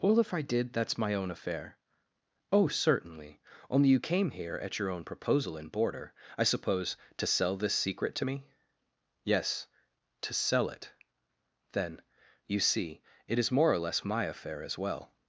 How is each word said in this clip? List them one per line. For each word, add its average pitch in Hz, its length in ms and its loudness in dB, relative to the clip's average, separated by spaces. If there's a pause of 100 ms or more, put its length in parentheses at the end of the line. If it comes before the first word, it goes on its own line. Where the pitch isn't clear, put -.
"Well, 220 180 6
if 220 140 0
I 165 80 -2
did, 123 320 0
that's 113 240 0
my 104 160 2
own 95 160 0
affair." 85 480 -6 (720)
"Oh, 202 160 6
certainly. 80 720 -2 (300)
Only 139 200 6
you 131 100 8
came 180 320 0
here 85 240 -6
at 85 240 -6
your 98 100 0
own 87 140 -4
proposal 113 540 0
in 76 100 -10
border, 107 460 -2 (240)
I 110 60 4
suppose, 98 540 0 (200)
to - 100 -2
sell 92 280 2
this 98 200 -2
secret - 420 -2
to 135 100 -2
me?" 135 220 -4 (760)
"Yes, - 440 0 (540)
to - 120 -8
sell 123 360 0
it." - 220 -12 (800)
"Then, 87 300 -4 (440)
you 101 140 0
see, 90 420 -2 (260)
it 117 120 0
is 117 120 0
more 143 200 4
or 92 80 2
less 85 260 -4
my 104 200 -2
affair 78 380 -8
as 73 140 -8
well." 95 380 -6 (140)